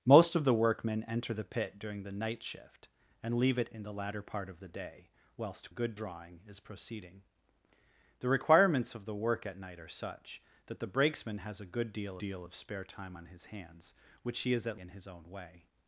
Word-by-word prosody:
Most 165 +6 +11
of 160 -4 +3
the 130 - +7
workmen 110 -1 +2
enter 115 +1 -2
the 110 -1 -3
pit 95 +1 -4
during 105 0 -7
the 100 0 -9
night 110 +3 -3
shift, - - -10 0.3
and 115 +1 -1
leave 125 +1 +4
it 120 - 0
in 110 -2 -10
the 105 0 -8
latter 100 0 -5
part 100 -2 -6
of 90 -3 -14
the 95 - -12
day, 85 - -10 0.3
whilst - - -7
good 120 -3 -3
drawing 90 -5 -10
is 100 -1 -11
proceeding. 100 -2 -9 1.0
The 125 - -3
requirements 140 0 +7
of 110 -3 -11
the 110 - -5
work 115 +3 0
at 95 -2 -7
night 90 -2 -11
are 80 - -14
such, - - -8 0.2
that - - -9
the - - -4
brakesman 135 -4 +1
has 105 -1 -8
a - - -9
good 115 +4 -3
deal 100 -3 -6
deal 95 -3 -6
of 85 +1 -15
spare 100 -2 -7
time 95 -1 -11
on 85 -1 -14
his 90 0 -12
hands, 85 -5 -13 0.3
which 120 0 -2
he 125 -1 +2
is 120 - 0
at 110 -4 -4
in 90 - -13
his 95 +1 -12
own 85 -3 -15
way. 90 -3 -13
105 Hz, 215 wpm, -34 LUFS, 95-115 Hz, 1.0 s, Most